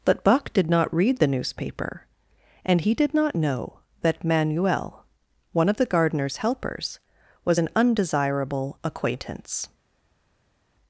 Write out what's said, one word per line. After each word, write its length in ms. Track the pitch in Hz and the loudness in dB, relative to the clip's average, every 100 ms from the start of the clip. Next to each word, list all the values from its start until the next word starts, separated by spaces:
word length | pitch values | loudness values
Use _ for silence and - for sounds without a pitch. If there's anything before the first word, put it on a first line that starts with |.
But 220 | - 185 | 0 2
Buck 300 | 190 262 - | 4 2 2
did 160 | - 160 | 0 2
not 240 | 170 - | 2 2
read 260 | 160 208 262 | 2 0 2
the 80 | 139 | 2
newspaper, 800 | 135 131 - 139 - - - _ _ _ _ _ _ | 0 -4 -8 -10 -6 -8 -10 _ _ _ _ _ _
and 160 | - 175 | 0 0
he 140 | 175 | 2
did 200 | 226 294 | 0 2
not 220 | 302 302 | 2 0
know 440 | 170 151 127 - - _ _ | 0 -2 -2 -6 -14 _ _
that 220 | 165 - | -2 0
Manuel, 840 | 165 160 156 151 190 135 - - _ _ _ _ _ | 0 0 0 0 0 -2 -4 -14 _ _ _ _ _
one 160 | 165 165 | 2 2
of 80 | 208 | 2
the 80 | |
gardener's 520 | 254 175 160 151 139 - | 0 2 2 0 -4 -2
helpers, 640 | 220 262 - - - - _ _ _ _ | -4 -2 -6 -8 -10 -12 _ _ _ _
was 140 | - 170 | 0 2
an 120 | 160 220 | 2 2
undesirable 1000 | 247 220 180 147 139 139 139 139 135 - | 2 2 0 0 0 -2 -2 -4 -6 -6
acquaintance. 840 | 160 - 123 127 - - - - - _ _ _ _ _ _ _ _ _ _ _ | -8 -4 -4 -4 -8 -12 -10 -10 -10 _ _ _ _ _ _ _ _ _ _ _